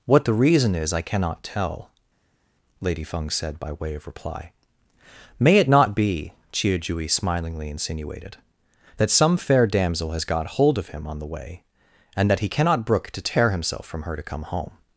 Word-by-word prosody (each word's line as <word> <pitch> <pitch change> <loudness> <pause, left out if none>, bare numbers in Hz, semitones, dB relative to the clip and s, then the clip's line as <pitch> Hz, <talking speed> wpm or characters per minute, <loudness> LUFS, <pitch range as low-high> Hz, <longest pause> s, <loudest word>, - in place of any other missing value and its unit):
"What 145 +3 +6
the 115 - +2
reason 130 - +4
is 80 -1 -2
I 85 0 -2
cannot 85 -4 -3
tell," - - -6 0.9
lady 85 -4 -3
Feng 80 -1 -7
said 80 0 -3
by 75 - -8
way 80 0 -7
of 75 - -12
reply. - - -11 0.9
"May 165 +11 +7
it 190 - +5
not 140 -7 +6
be," 100 -8 -1 0.2
Chia 95 -4 +1
Jui 85 -2 -5
smilingly 85 -7 -1
insinuated, 75 0 -8 0.6
"that 110 - +1
some 155 +3 +6
fair 135 -8 +4
damsel 85 -6 -1
has 80 -1 -2
got 80 -1 -4
hold 145 +1 +4
of - - -5
him 75 0 -11
on 75 0 -9
the 75 - -9
way, 80 +3 -12 0.5
and 100 +1 +2
that 100 - +3
he 105 - -2
cannot 150 -5 +1
brook 110 -5 0
to - - -9
tear 120 0 +3
himself 85 -4 -4
from 80 -1 -9
her 80 -1 -6
to 75 - -9
come 75 +1 -9
home?" - - -8
85 Hz, 190 wpm, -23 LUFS, 80-115 Hz, 0.9 s, May